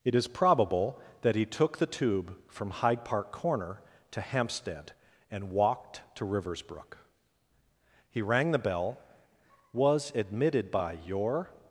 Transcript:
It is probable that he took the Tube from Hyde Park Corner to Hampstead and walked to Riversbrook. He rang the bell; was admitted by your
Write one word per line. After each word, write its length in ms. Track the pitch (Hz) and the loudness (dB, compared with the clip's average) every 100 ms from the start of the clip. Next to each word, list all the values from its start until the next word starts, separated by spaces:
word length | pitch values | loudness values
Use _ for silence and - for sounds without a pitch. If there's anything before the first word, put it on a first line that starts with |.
It 120 | 127 | 4
is 120 | 120 - | 2 0
probable 720 | - 185 156 98 90 107 131 - - | 2 4 6 4 2 0 -4 -20 -2
that 140 | 117 | 0
he 100 | 107 | 2
took 320 | 107 - 156 - | 0 2 0 2
the 80 | |
Tube 500 | 165 - 127 98 90 92 - | -2 0 0 0 -2 -14 -18
from 240 | - 101 | -8 -8
Hyde 340 | - 120 120 | 0 2 2
Park 260 | - 104 98 | -2 -4 -4
Corner 500 | - 170 131 87 104 - - _ | -6 -2 -2 -4 -10 -16 -20 _
to 100 | - | -8
Hampstead 720 | 95 135 117 - - 78 - - _ _ _ | -2 -2 -2 -4 -8 -10 -14 -20 _ _ _
and 220 | 101 98 | -8 -4
walked 500 | 95 104 127 - - - | 2 4 2 -8 -18 -18
to 100 | - | -8
Riversbrook. 720 | 101 101 90 85 - 82 - - _ _ _ _ _ _ _ _ _ _ _ | -2 -2 -2 -8 -8 -16 -16 -20 _ _ _ _ _ _ _ _ _ _ _
He 120 | 117 | -6
rang 260 | 104 120 160 | 0 2 2
the 80 | 147 | 2
bell; 380 | 101 87 92 127 - - _ _ _ _ _ | 0 0 -2 -6 -20 -20 _ _ _ _ _
was 380 | 117 139 147 143 | 2 4 4 0
admitted 560 | 120 98 107 156 135 98 | -4 -2 0 2 2 0
by 260 | 101 87 85 | -2 -2 -6
your 460 | 82 98 107 147 180 - - | -6 -2 0 -2 -6 -16 -20